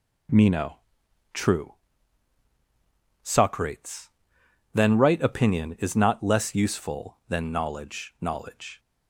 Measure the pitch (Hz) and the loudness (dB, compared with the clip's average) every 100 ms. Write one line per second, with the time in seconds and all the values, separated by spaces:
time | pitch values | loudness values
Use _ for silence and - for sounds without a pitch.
0 | _ _ - 107 104 82 73 - _ _ | _ _ 2 4 6 2 -6 -10 _ _
1 | _ _ _ - - 85 71 _ _ _ | _ _ _ -4 0 0 -4 _ _ _
2 | _ _ _ _ _ _ _ _ _ _ | _ _ _ _ _ _ _ _ _ _
3 | _ _ - - 101 - 80 69 - - | _ _ -2 2 2 0 -8 -8 -14 -16
4 | - _ _ _ _ _ _ 107 107 110 | -18 _ _ _ _ _ _ 2 4 4
5 | 139 165 131 - 117 87 80 82 92 110 | 4 2 -2 0 0 0 -6 -6 -4 2
6 | 104 - 101 104 - 101 101 - - 73 | 2 2 0 0 0 -2 -2 -2 -8 -10
7 | - _ _ 85 82 82 80 73 73 - | -12 _ _ -6 -4 -4 -4 -8 -12 -14
8 | - _ 85 76 - _ - - _ _ | -16 _ -6 -6 -10 _ -20 -20 _ _